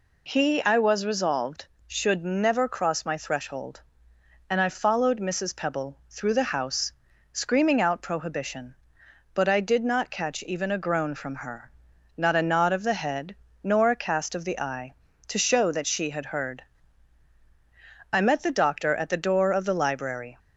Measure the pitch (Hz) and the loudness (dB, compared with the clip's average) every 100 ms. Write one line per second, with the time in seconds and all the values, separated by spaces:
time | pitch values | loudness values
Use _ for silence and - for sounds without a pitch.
0 | _ _ - 269 285 294 208 233 214 214 | _ _ -4 0 2 2 2 4 4 2
1 | 202 202 175 139 123 151 - _ - - | 0 -2 0 0 -2 -8 -20 _ -10 -2
2 | 214 190 175 190 214 233 254 - 170 156 | 0 0 0 0 2 2 -2 0 0 0
3 | 160 156 - 147 - 135 131 - _ _ | -4 -6 -4 -4 -4 -10 -10 -14 _ _
4 | - _ _ - _ 185 185 - 214 226 | -20 _ _ -20 _ 0 0 2 2 4
5 | 254 233 190 180 185 - 156 139 135 139 | 2 0 -2 -4 -6 -4 -6 -4 -8 -10
6 | _ - 208 220 254 143 131 - - _ | _ -4 0 0 0 -2 -2 -4 -6 _
7 | _ _ _ - - 254 311 269 175 175 | _ _ _ -10 0 4 4 4 2 0
8 | - 170 165 151 135 131 123 - _ _ | -4 -4 -4 -6 -8 -10 -14 -20 _ _
9 | - - _ - 190 202 190 233 240 247 | -20 -20 _ 0 2 2 4 2 2 0
10 | - - 160 - - 180 190 196 170 170 | -2 -4 -6 -6 -6 -4 -2 -2 0 0
11 | 151 143 139 135 131 117 - - - _ | 0 -4 -8 -8 -10 -12 -16 -20 -20 _
12 | _ - 165 165 165 165 175 190 220 202 | _ 0 2 4 4 4 4 2 0 -2
13 | 156 139 165 196 - _ 190 208 226 240 | -2 -4 -8 -16 -20 _ 0 4 4 2
14 | - 156 151 175 170 165 139 127 127 - | 0 -2 -2 -6 -6 -4 -4 -6 -10 -16
15 | _ _ - 208 - 247 190 156 143 - | _ _ -8 -2 2 4 4 0 -4 -4
16 | 156 147 143 151 131 127 - _ _ _ | -4 -6 -6 -6 -6 -8 -18 _ _ _
17 | _ _ _ _ - _ _ - - - | _ _ _ _ -20 _ _ -20 -20 -20
18 | - 196 208 302 349 262 151 143 151 151 | -2 2 4 4 2 2 2 2 0 0
19 | 160 175 190 190 190 190 196 180 143 135 | 0 -2 2 2 2 2 0 0 0 0
20 | 135 123 120 123 _ | -6 -8 -10 -16 _